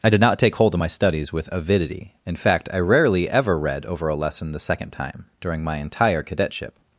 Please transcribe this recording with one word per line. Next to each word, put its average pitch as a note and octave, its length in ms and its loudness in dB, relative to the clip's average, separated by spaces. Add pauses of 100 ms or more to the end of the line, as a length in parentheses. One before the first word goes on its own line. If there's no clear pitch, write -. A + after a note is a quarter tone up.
I A2 60 4
did G#2+ 120 6
not A2+ 180 4
take A2+ 160 4
hold G#2+ 180 4
of F2 60 0
my E2 100 0
studies D#2 460 0
with D#2+ 180 -4
avidity, F2 600 -2 (120)
in F2 100 -4
fact - 360 0
I F#2+ 60 -2
rarely F#2 500 4
ever G#2+ 320 2
read C#2+ 240 -2
over E2 240 -4
a D2+ 80 0
lesson D2+ 360 -4
the D2+ 80 -8
second - 320 -4
time C#2+ 340 -10 (160)
during D#2+ 200 -4
my D#2 140 -4
entire D#2 460 0
cadetship. - 520 -6 (240)